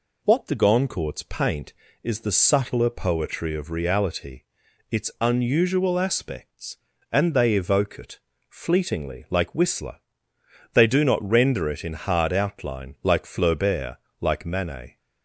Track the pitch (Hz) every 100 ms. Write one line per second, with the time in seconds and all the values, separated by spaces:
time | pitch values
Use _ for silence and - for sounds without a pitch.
0 | _ _ - 262 - 120 101 117 135 -
1 | 78 - - - 135 76 71 _ _ _
2 | - 107 107 - - 143 127 120 117 -
3 | 92 82 78 - 80 78 76 82 85 98
4 | 95 - 71 64 _ _ _ _ _ 110
5 | - - 120 123 120 147 180 185 185 180
6 | 185 - - - _ _ - - _ _
7 | _ 127 170 135 120 104 90 98 101 -
8 | - - _ _ _ - - 180 175 87
9 | 69 65 - 87 87 143 175 - 67 -
10 | _ _ _ _ _ - _ - 113 135
11 | 147 110 101 113 135 117 78 73 82 78
12 | - 87 80 92 101 - 76 65 65 69
13 | 92 85 - - 87 78 101 85 64 60
14 | _ _ 82 78 85 92 87 65 60 _
15 | _ _